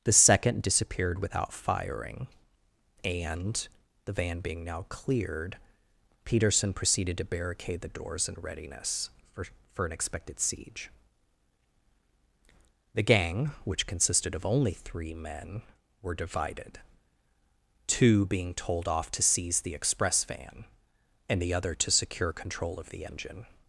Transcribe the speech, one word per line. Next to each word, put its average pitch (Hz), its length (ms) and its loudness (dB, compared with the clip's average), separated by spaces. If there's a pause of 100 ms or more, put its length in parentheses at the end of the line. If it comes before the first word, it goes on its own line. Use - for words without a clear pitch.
The - 80 2
second 107 520 8
disappeared 92 580 0
without - 320 -4
firing, 90 720 -4 (760)
and, 87 640 -2 (380)
the 104 80 -4
van 87 260 -2
being 82 240 -6
now 85 260 -8
cleared, 90 680 -4 (680)
Peterson 104 480 4
proceeded 90 460 0
to 82 60 -2
barricade 87 560 -6
the 80 60 -8
doors - 400 -4
in 92 100 -8
readiness - 760 -6 (200)
for 92 140 -8 (280)
for 95 120 0
an 82 60 -4
expected - 480 -6
siege. - 500 -4 (2000)
The 107 80 2
gang, 107 480 4 (120)
which - 240 -2
consisted - 460 2
of - 100 -6
only 110 300 4
three 80 400 -8
men, 80 480 -10 (400)
were 87 140 -4
divided, - 640 -4 (1080)
two 110 400 6
being 90 300 -4
told 85 320 -4
off 80 240 -2
to - 100 -2
seize - 400 2
the 87 140 -6
express - 480 2
van, - 420 -12 (640)
and 104 100 2
the 87 140 0
other 87 220 0
to - 160 0
secure - 420 0
control 85 460 -6
of - 100 -14
the 82 160 -10
engine. - 420 -12 (240)